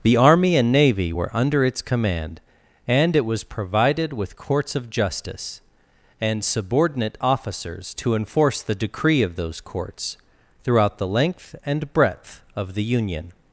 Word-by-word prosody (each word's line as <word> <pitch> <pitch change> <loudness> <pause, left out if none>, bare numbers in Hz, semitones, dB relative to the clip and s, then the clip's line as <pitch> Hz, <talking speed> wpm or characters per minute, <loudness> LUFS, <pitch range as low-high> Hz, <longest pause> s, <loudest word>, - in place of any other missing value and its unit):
The 115 +2 +6
army 165 +7 +7
and 120 -2 +4
navy 125 - +4
were 85 +1 -4
under 135 +3 +2
its 130 - -1
command, 90 - -3 0.5
and 150 +7 +3
it 150 -5 +4
was 110 -1 -3
provided 120 - 0
with 100 -7 -7
courts 145 0 -2
of 125 -5 -5
justice, 105 -7 -4 0.6
and 110 -1 -1
subordinate 120 - 0
officers 100 -8 -3
to 120 -2 -1
enforce 130 +7 +1
the 110 - -3
decree 135 +8 +1
of 90 -7 -1
those 85 -2 -7
courts - - -7 0.5
throughout 110 -4 +3
the 95 - -3
length 140 - -1
and 145 0 -3
breadth - - +1
of 100 -2 -6
the 105 - -1
Union. 100 -8 -3
115 Hz, 150 wpm, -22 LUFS, 100-140 Hz, 0.6 s, army